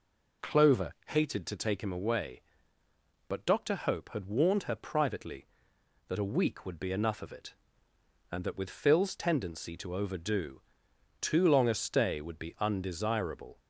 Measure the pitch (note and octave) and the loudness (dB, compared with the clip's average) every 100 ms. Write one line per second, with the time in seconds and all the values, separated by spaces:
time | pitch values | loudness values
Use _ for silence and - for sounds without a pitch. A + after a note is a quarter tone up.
0 | _ _ _ _ - D3+ D3+ A2+ D#2+ - | _ _ _ _ 0 6 8 6 0 -8
1 | - D#3 D3 G#2 E2+ G2 A2 G2+ G#2 F2+ | -2 0 0 -2 -6 -4 -2 0 -2 -2
2 | G#2 A#2 C#2+ B1 _ _ _ _ _ _ | -2 -2 -4 -12 _ _ _ _ _ _
3 | _ _ _ G2 - G#3+ - G3 - F2+ | _ _ _ -4 0 -2 0 -2 -2 -2
4 | - A2 F#2+ A2 F3 G3+ - - - D3+ | -4 -8 -4 2 2 2 -2 -6 -4 0
5 | C#3 F#2+ E2+ C#2 _ _ _ _ _ _ | 0 -2 -8 -12 _ _ _ _ _ _
6 | _ F#2 G2+ C3+ F3 - F#2+ E2+ F#2 F#2+ | _ -2 0 0 0 -2 -10 -6 -2 0
7 | A2 G#2+ - - - _ _ _ _ _ | 0 -2 -10 -12 -16 _ _ _ _ _
8 | _ _ _ F2+ F#2 F2+ F#2+ - D3 E3 | _ _ _ -4 -4 -4 -8 0 4 4
9 | F#3+ - F3 D3+ F#2 D#2+ - E2 F2+ F#2 | 4 -2 0 0 -2 -8 -10 -10 -6 -4
10 | G2+ F2+ F2 G#2 D2+ C2+ _ _ _ _ | -2 -4 -2 -2 -2 -10 _ _ _ _
11 | _ _ - D#3+ F3+ C#3 A#2+ A2 - C#3 | _ _ 0 4 6 6 4 0 0 2
12 | G#2 D#2 D#2 D#2+ E2 - G#2+ G2 F#2 E2 | 2 0 -6 -8 -10 -2 0 0 -2 -2
13 | G#2+ A2+ F2 C#2 B1+ - | -2 0 -2 -6 -12 -16